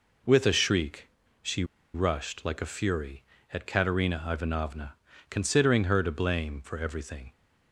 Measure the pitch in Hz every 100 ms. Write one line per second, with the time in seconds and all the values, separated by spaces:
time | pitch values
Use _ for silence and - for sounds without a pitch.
0 | _ _ - 131 110 92 - 98 76 -
1 | - _ _ _ - - 87 _ _ 82
2 | 90 78 - - 82 80 - - 104 82
3 | 71 67 _ _ _ 90 - 101 92 92
4 | 92 80 78 82 80 80 78 76 73 -
5 | _ - _ 104 98 147 139 120 90 98
6 | 85 73 90 85 78 73 - 80 80 80
7 | 73 71 65 _ _ _ _